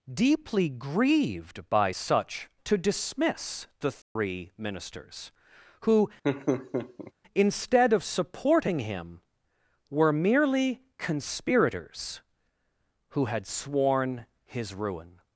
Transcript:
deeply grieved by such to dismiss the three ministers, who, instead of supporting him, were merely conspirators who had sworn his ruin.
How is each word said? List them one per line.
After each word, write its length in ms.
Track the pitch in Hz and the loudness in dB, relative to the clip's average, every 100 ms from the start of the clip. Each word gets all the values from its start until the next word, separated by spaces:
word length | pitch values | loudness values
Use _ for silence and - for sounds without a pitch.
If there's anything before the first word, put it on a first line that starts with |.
| - | -10
deeply 580 | 127 254 311 - 208 170 | 2 2 2 0 0 0
grieved 1000 | 123 139 165 262 311 180 87 82 - 85 | -2 -4 2 4 4 2 -4 -10 -16 0
by 220 | 107 98 | 4 4
such 580 | 95 - 131 - - - _ | 0 2 2 2 -12 -14 _
to 140 | - 208 | -2 0
dismiss 880 | 180 - - - 320 - - - - _ | 2 -2 -6 -2 -2 -2 -10 -12 -16 _
the 120 | 139 | -6
three 580 | - _ 110 101 92 85 - | -6 _ -4 -4 -4 -10 -8
ministers, 760 | 107 92 - 92 - - - _ _ - - _ | -8 -8 -10 -14 -16 -18 -18 _ _ -20 -20 _
who, 280 | - 220 202 - 143 139 - 131 - 127 110 - - _ _ | 2 4 2 0 -4 -2 -2 -2 -2 -6 -6 -14 -18 _ _
instead 580 | - 202 - - 247 247 | 2 2 0 2 4 6
of 120 | 208 | 2
supporting 760 | - - 160 - 269 330 233 165 | 0 -4 -4 -2 2 2 2 -2
him, 400 | 107 95 85 85 _ _ _ _ _ _ _ | -4 -8 -10 -16 _ _ _ _ _ _ _
were 220 | 143 156 | 2 2
merely 680 | 151 185 262 294 262 262 240 _ - | 2 2 2 2 0 -2 -4 _ -10
conspirators 1200 | - 151 - - - 247 143 90 78 - - - _ _ _ _ _ _ _ _ _ | -4 -4 -4 -8 0 2 2 0 -12 -14 -14 -14 _ _ _ _ _ _ _ _ _
who 160 | 143 120 | -4 -2
had 200 | 113 98 | -2 -6
sworn 800 | - 139 143 135 131 131 127 113 _ | -10 -4 0 2 2 0 -4 -12 _
his 300 | _ 123 104 | _ -8 -8
ruin. 460 | 98 104 85 85 90 _ | -6 -6 -6 -12 -20 _